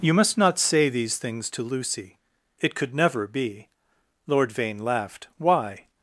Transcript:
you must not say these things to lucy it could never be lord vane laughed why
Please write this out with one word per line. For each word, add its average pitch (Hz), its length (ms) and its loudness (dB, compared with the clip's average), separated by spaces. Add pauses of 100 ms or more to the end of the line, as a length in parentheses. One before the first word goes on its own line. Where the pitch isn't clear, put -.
you 160 140 4
must 214 200 4
not 185 220 4
say 151 320 4
these 120 300 -2
things 113 320 -8
to - 100 -8
lucy 120 560 -6 (420)
it 131 140 -2
could 127 220 -6
never 135 320 0
be 107 420 -6 (600)
lord 135 240 2
vane 110 260 -4
laughed 110 480 -4 (120)
why 143 480 0 (160)